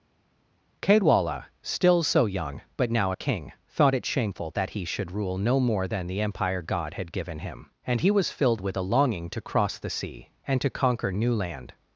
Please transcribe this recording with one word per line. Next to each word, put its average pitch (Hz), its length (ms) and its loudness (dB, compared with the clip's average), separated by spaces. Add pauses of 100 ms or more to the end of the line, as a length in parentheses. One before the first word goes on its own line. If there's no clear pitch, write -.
(800)
Caedwalla, 110 640 4 (140)
still 175 420 4
so 147 200 2
young 90 380 -2 (160)
but 120 120 0
now 104 220 2
a 95 60 0
king, 92 360 -4 (160)
thought 135 280 4
it 123 100 -2
shameful 98 460 -2
that 95 200 -2
he 98 140 -6
should 90 260 -6
rule 95 280 -2
no 120 200 2
more 107 280 2
than 92 200 -4
the 92 140 -2
empire 95 400 0
God 80 340 -2
had 90 160 -6
given 82 280 -6
him, 78 320 -8 (160)
and 120 140 0
he 180 100 4
was 208 200 0
filled 117 300 2
with 95 160 -2
a 95 60 -2
longing 98 480 0
to 110 100 -6
cross - 380 -2
the 95 100 -6
sea 71 400 -8 (180)
and 135 140 0
to 139 80 0
conquer 120 420 0
new 113 220 0
land. 87 400 -4 (220)